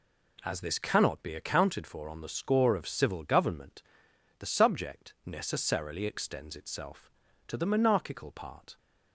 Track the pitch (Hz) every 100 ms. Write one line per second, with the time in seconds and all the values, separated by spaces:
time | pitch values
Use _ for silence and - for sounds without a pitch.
0 | _ _ _ - 92 92 85 - - 202
1 | 160 80 87 78 - 160 190 - 80 80
2 | 76 80 80 - - 135 127 95 - -
3 | 123 90 78 147 156 78 71 - _ _
4 | _ _ _ _ - - 233 160 78 -
5 | - _ - 82 - 80 - 90 76 82
6 | 104 - - 71 76 76 - - 71 71
7 | - _ _ _ - 120 175 214 226 202
8 | - - 73 - 67 67 - - _ _
9 | _